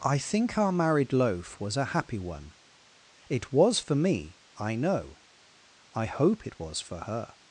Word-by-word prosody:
"I 140 +1 +3
think 215 - 0
our 205 -3 +4
married 160 -7 +3
loaf 110 -9 +1
was 100 +3 -4
a 140 +3 -1
happy 165 -9 -1
one. 80 -6 -10 0.7
It - - -3
was 230 0 +6
for 150 -3 -1
me, 145 - 0 0.2
I 110 +2 -3
know; 175 +9 -1 0.8
I 110 - -2
hope 175 - +2
it - - -11
was 80 -2 -5
for - - -11
her." - - -7
135 Hz, 170 wpm, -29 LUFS, -, 0.8 s, was